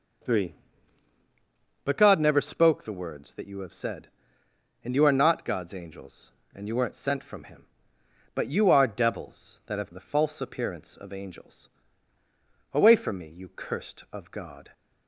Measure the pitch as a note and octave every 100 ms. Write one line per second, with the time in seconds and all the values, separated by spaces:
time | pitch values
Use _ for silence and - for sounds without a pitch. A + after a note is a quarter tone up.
0 | _ _ - A2+ F2+ - _ _ _ _
1 | _ _ _ _ _ _ _ _ - C#3
2 | G#3 F#3 D3+ C#3+ - - E3 D3+ - F#2
3 | F2 D2 - - F#2+ G2 F#2 - A#2 E2+
4 | - _ _ _ _ _ _ _ A#2+ B2+
5 | D3 C3+ D3+ E3 - G2 F2 F#2+ E2+ D#2
6 | C2+ - - _ _ G2 G#2 A#2 B2 -
7 | - C#3 - F#2+ - D#2+ _ _ _ _
8 | _ _ _ - A#2+ D#3+ G#3 C#3+ C3 G2+
9 | A#2 G2 C#2+ - - - - G2+ G2+ F2+
10 | - D3 D3+ - B2+ - A#2 E2+ - -
11 | G2 G2 G2 - - - - _ _ _
12 | _ _ _ _ _ _ _ C#3+ G#3 A3
13 | - F#2+ D#2 E2+ F#2 - - G#2 - -
14 | - G#2 E2+ G#2 E2+ C#2+ - _ _ _